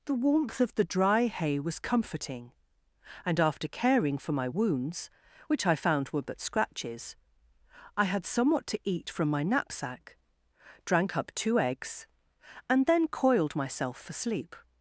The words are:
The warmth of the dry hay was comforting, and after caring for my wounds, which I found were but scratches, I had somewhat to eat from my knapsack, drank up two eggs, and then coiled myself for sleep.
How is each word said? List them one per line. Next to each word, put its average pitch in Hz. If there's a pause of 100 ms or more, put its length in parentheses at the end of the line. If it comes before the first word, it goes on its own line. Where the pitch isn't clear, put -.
The 277
warmth 285
of 247
the 214
dry 202
hay 151
was 160
comforting, 135 (720)
and 170
after 156
caring 233
for -
my 131
wounds, 156 (380)
which 302
I 165
found 147
were 143
but -
scratches, - (800)
I 208
had 190
somewhat 269
to -
eat 180
from 151
my 147
knapsack, 160 (680)
drank 175
up -
two 226
eggs, - (600)
and 262
then 330
coiled 240
myself 135
for -
sleep. 185 (260)